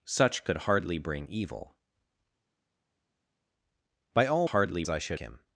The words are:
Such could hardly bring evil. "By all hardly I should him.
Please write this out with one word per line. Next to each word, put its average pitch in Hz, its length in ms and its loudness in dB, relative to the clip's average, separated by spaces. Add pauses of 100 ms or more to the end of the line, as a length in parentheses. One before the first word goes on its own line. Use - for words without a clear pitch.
Such - 380 2
could 82 140 0
hardly 90 400 0
bring 73 300 -4
evil. 85 480 -8 (2500)
"By 120 120 6
all 160 220 2
hardly 95 440 2
I 80 120 -2
should 78 200 -6
him. 58 220 -14 (160)